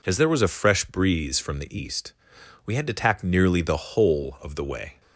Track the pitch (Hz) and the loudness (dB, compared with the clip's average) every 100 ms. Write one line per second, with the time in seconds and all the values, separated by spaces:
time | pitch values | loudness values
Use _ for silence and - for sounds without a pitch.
0 | - 92 160 151 98 - 104 98 - 92 | -2 2 2 4 2 2 2 2 -2 0
1 | 95 85 71 - - 71 71 - 69 - | 2 2 -2 -6 -6 -8 -8 -10 -8 -10
2 | - _ _ - - - - 117 151 104 | -12 _ _ -20 -20 -14 -6 -4 -4 0
3 | 120 104 90 90 92 90 80 76 - - | 0 0 2 4 4 2 0 -2 -2 2
4 | 101 73 67 65 73 73 69 60 50 _ | 4 2 -4 -10 -10 -8 -6 -8 -12 _
5 | _ | _